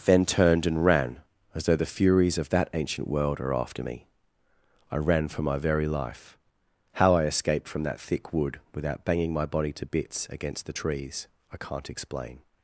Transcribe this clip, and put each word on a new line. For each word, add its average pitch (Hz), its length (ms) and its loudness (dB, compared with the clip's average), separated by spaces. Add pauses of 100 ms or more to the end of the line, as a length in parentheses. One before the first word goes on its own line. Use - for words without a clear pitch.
then 92 200 6
turned 85 400 4
and 80 180 0
ran 69 360 4 (340)
as 80 120 -8
though 85 100 4
the 80 100 -2
Furies 92 520 2
of 80 120 -6
that 90 240 0
ancient - 340 -4
world 73 320 -2
are 67 140 -4
after 62 300 -4
me. 62 240 -10 (800)
I 73 80 -4
ran 78 300 2
for - 140 -6
my 71 160 -2
very 78 300 0
life. 69 500 -8 (560)
How 92 220 6
I 82 80 4
escaped 76 440 -2
from 78 160 -6
that 73 160 -4
thick - 340 -6
wood 71 260 -2 (140)
without 73 320 -6
banging 85 280 0
my 76 120 0
body 76 280 -2
to - 120 -8
bits - 440 -4
against - 360 -8
the - 80 -10
trees 69 560 -6 (240)
I - 60 -14
can't - 320 -10
explain. 64 500 -10 (240)